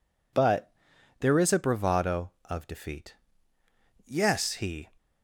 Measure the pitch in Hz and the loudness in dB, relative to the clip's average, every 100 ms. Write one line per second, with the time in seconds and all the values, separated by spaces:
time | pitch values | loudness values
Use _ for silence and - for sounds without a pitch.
0 | _ _ _ - 131 101 - _ _ _ | _ _ _ 0 2 2 -2 _ _ _
1 | _ _ 131 151 175 190 135 113 98 90 | _ _ 2 4 4 2 0 0 2 2
2 | 90 87 87 _ - 87 - 82 - 73 | 2 -2 -6 _ -10 -10 -10 -14 -10 -12
3 | - _ _ _ _ _ _ _ _ _ | -14 _ _ _ _ _ _ _ _ _
4 | _ 143 208 123 - - 98 80 78 _ | _ -2 0 0 -4 -6 -6 -6 -12 _
5 | _ _ | _ _